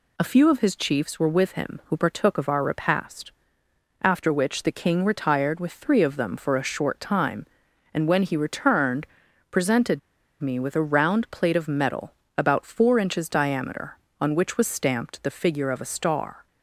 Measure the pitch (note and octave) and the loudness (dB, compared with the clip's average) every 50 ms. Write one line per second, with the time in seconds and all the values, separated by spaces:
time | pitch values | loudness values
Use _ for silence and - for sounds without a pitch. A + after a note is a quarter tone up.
0 | _ _ _ - - - - B3+ D4 E4 D4+ - - G3 - - - - D3+ C#3 | _ _ _ -6 -6 4 6 6 6 6 4 4 2 0 0 -2 -2 -2 0 -2
1 | D#3 - - - D#3+ D#3 D#3+ F3+ F#3+ - - - - - - - _ _ D#3+ D#3 | -2 -4 -2 0 0 2 4 2 0 0 -2 -10 -10 -8 -10 -16 _ _ -2 0
2 | - E3+ - - - G#3 - - C#3 - C#3+ C#3+ C#3 C#3+ D3 - - - D3+ - | 0 0 0 2 2 2 2 2 -2 0 0 0 0 -2 -4 -2 0 0 0 0
3 | - - - - - - _ _ _ _ _ _ _ _ _ _ _ _ _ _ | -2 -8 -18 -18 -18 -20 _ _ _ _ _ _ _ _ _ _ _ _ _ _
4 | - F#3+ F3+ - - E3 D3 C#3+ C3 C#3 - - - D#3+ - - - F3+ E3+ F3 | 2 2 2 2 0 0 2 2 0 0 -2 -4 -4 -4 -4 -2 -2 0 0 2
5 | F#3 G#3 G#3 - - D#3 D3 C#3 C#3 D3 D#3+ E3+ F3 E3+ - - - - D4 A#3 | 0 0 -2 0 0 0 2 2 2 -2 -2 -4 -6 -10 -10 -8 0 2 4 4
6 | E3 C#3+ C#3+ C#3+ A#2+ G2 A2 - - C#3+ C3+ C3 C3 - - - D3+ C#3 - _ | 4 2 0 -2 -4 -4 -4 -4 -2 -2 -2 0 -2 -6 -4 -2 -2 -2 -2 _
7 | - - G#3 F#3+ D#3 C3 - - D#3 _ _ _ _ _ _ _ _ _ _ D#3 | -6 -2 0 0 0 -2 -4 -8 -14 _ _ _ _ _ _ _ _ _ _ -2
8 | D#3 D#3 F3 G3 G3 - E3+ D3+ D3+ D#3 - - - C4+ A#3 E3 C#3 B2+ B2 C#3 | 2 2 2 2 2 0 -2 -2 -2 -4 -6 -2 0 2 2 2 2 0 -2 -4
9 | D#3 _ _ _ _ _ _ _ _ _ - F#3 F3+ F#3 A3 B3 A#3+ - E3 C#3+ | -6 _ _ _ _ _ _ _ _ _ -2 -2 0 2 2 2 2 0 -2 -4
10 | _ _ _ _ _ _ _ _ D3 C3+ B2+ B2 B2+ C#3 - D#3 D#3+ D3 D3 C#3+ | _ _ _ _ _ _ _ _ -6 -4 -4 -4 -4 -2 -2 -2 -2 2 2 2
11 | D3+ E3 G3 A3+ A3+ _ - - - E3+ E3 E3+ D#3+ D#3 C#3+ C#3+ C#3+ B2 - - | 2 4 2 0 -2 _ -4 -2 0 0 0 0 -2 -2 -2 0 0 -2 -2 -4
12 | - - _ _ _ _ _ - D3 D3 C#3 - - - - - A3+ A#3+ B3 A#3 | -10 -12 _ _ _ _ _ 0 2 2 2 0 -2 -8 0 2 4 4 4 2
13 | G3 F3+ - F3 E3 - - D3+ C#3+ C#3+ C#3 C3 C3 - - - - - - _ | 2 0 -2 -4 -6 -2 0 0 0 2 0 -2 -4 -6 -8 -10 -12 -12 -14 _
14 | _ _ _ _ C#3+ D3 D3+ E3 F#3 - - - A3+ - - - - C#3 B2+ A#2 | _ _ _ _ -2 0 0 0 -2 0 0 -2 -2 -2 -2 -2 0 0 0 0
15 | - - - - - C#3+ - - - F3+ D3+ C#3+ C#3 C3+ B2+ A#2+ - - - - | -4 -8 -14 -8 -8 -8 -6 0 -2 0 0 0 -2 -2 -4 -4 -6 -10 -8 -4
16 | - E3+ D#3 C#3 A2 - - - - _ _ _ | -2 -2 -2 -2 -4 -8 -12 -20 -20 _ _ _